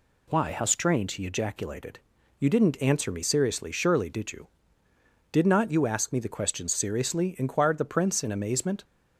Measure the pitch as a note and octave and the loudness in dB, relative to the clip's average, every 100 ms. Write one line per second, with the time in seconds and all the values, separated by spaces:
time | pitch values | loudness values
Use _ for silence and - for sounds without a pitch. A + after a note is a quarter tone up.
0 | _ _ _ D#3 F#2 - A#2 - E3+ D3 | _ _ _ 0 0 -2 -2 2 2 2
1 | F#2+ - F#2 F2+ G#2+ - F2+ C#2 - - | 0 -4 -4 -2 -4 -4 -10 -10 -14 -18
2 | _ _ _ _ C#3 G#3+ G3+ - C3 D3+ | _ _ _ _ 2 6 4 4 2 2
3 | - E2+ - D3 B2 - E2 - F3 D#3+ | 0 -4 0 2 2 0 -6 -2 2 2
4 | E2+ G#2+ G#2 - - _ _ _ _ _ | 0 -6 -6 -12 -18 _ _ _ _ _
5 | _ _ _ D3 F3+ F#3+ A3+ D#3 C3 A2 | _ _ _ 2 4 4 2 0 0 0
6 | - C3 A2 - G#2+ - F2 - G2+ A2 | -2 -2 -4 -4 -6 -4 -6 -4 -2 -2
7 | B2+ E3+ F#3 E3+ C3 - D3 D3+ C#3 D#3+ | -2 -2 -2 -2 -2 2 0 0 -2 0
8 | F#3+ - A#2 G2+ G#2 B2+ F#3 G3+ _ _ | 0 0 -2 -2 -2 -2 -2 -6 _ _
9 | _ | _